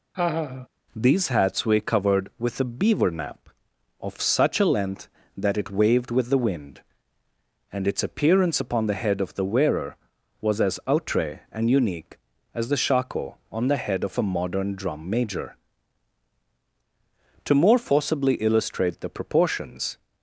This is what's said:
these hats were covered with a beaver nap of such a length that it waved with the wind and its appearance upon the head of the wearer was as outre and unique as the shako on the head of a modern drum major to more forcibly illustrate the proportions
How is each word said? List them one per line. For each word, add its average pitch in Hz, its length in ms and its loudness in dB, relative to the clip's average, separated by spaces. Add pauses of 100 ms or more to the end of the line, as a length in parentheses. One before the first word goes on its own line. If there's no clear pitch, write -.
(960)
these 127 320 2
hats 101 380 0
were 107 140 4
covered 98 500 0 (100)
with 117 200 -4
a 131 40 0
beaver 127 480 0
nap - 380 -10 (500)
of - 200 -8
such - 400 0
a 202 60 4
length 101 420 0 (300)
that 101 200 0
it 101 120 -4
waved 113 400 2
with 120 200 0
the 135 80 4
wind 85 440 -2 (920)
and 98 140 -4
its 101 160 0
appearance 170 580 2
upon 110 280 -2
the 101 100 0
head 101 240 -2
of 95 140 -4
the 95 100 -2
wearer 98 520 0 (440)
was 107 200 0
as 98 260 0
outre 92 540 -2 (120)
and 113 160 -2
unique 113 480 0 (380)
as 117 160 -4
the 143 60 0
shako 127 600 -2 (160)
on 113 160 -2
the 143 80 0
head 98 260 -4
of 98 140 -4
a 120 60 0
modern 95 520 -2
drum 85 360 -6
major 101 460 -4 (1900)
to 143 100 4
more 185 240 6
forcibly 139 580 2
illustrate 110 640 0
the 92 100 -6
proportions - 880 -2 (240)